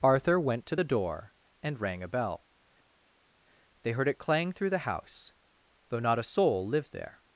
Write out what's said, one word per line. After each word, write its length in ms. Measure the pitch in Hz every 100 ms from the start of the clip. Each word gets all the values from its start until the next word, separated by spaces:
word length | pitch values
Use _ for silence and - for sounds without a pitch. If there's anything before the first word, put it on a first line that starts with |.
Arthur 360 | 135 135 - 180
went 260 | 143 120
to 100 | -
the 120 | 160
door 480 | 160 123 90 78 107 _ _ _
and 200 | 151 135
rang 200 | 101 90
a 60 | 90
bell. 380 | 127 110 85 _ _ _ _ _ _ _ _ _ _ _ _ _ _
They 100 | 117
heard 160 | 117 135
it 80 | 139
clang 360 | - 156 175
through 180 | 185 196
the 180 | 180 135
house 460 | 87 - - - _ _ _ _ _ _
though 80 | 117
not 200 | 117 117
a 40 |
soul 440 | 113 - 185 98 98
lived 280 | 151 -
there. 300 | - 50 - _